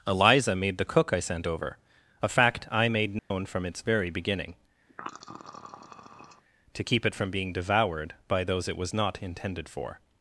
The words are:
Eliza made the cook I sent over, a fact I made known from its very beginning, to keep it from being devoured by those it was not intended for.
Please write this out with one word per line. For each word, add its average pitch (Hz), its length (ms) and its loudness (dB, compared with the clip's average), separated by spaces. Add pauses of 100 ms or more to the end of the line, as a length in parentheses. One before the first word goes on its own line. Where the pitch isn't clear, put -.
Eliza 101 500 4
made 92 220 -2
the 95 80 0
cook - 280 2
I 90 60 2
sent 85 280 -4
over, 82 320 -4 (460)
a 110 60 0
fact - 420 4
I 113 180 4
made 107 260 0
known 98 300 -2
from 92 200 -4
its 85 160 -8
very 107 280 0
beginning, 87 460 -4 (2250)
to 104 100 -6
keep 117 220 2
it 107 80 2
from 98 160 -2
being 95 220 -4
devoured 90 640 2 (140)
by 92 160 2
those 90 240 0
it 98 80 -4
was 90 160 -4
not 107 300 -2
intended 87 460 -8
for. - 320 -10 (200)